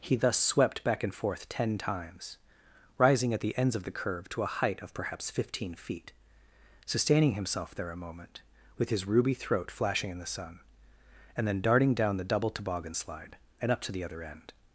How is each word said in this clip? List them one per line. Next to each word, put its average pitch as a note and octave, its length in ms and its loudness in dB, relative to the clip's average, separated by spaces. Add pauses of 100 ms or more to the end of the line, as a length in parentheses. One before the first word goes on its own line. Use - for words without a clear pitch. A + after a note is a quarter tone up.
He - 140 2
thus A#2 220 4
swept - 460 4
back A2+ 200 0
and G2+ 100 -2
forth - 340 -4
ten A2 300 -2
times, F2+ 600 -8 (600)
rising B2 380 6
at G#2+ 80 0
the - 160 -2
ends B2+ 180 2
of G2 80 -2
the F#2 80 -6
curve F2+ 380 -6
to A2+ 140 -2
a F#2 100 -2
height - 280 0
of - 140 -14
perhaps - 380 -6
fifteen - 420 -4
feet, - 380 -8 (760)
sustaining D3+ 460 4
himself G2 420 -4
there F2 160 -4
a F2 60 -8
moment, E2+ 460 -12 (360)
with A#2+ 120 0
his G2 180 0
ruby A#2+ 260 6
throat - 380 -2
flashing G2+ 400 -2
in F2 80 -8
the E2+ 60 -10
sun, E2+ 340 -10 (760)
and A2 120 0
then G2 140 0
darting B2 340 4
down G#2 200 0
the F#2 80 -4
double G#2 280 0
toboggan F2 420 -6
slide - 460 -10 (220)
and A#2 120 0
up A#2 80 -2
to - 120 -8
the F#2 120 -4
other E2 180 -8
end. D#2 300 -14 (220)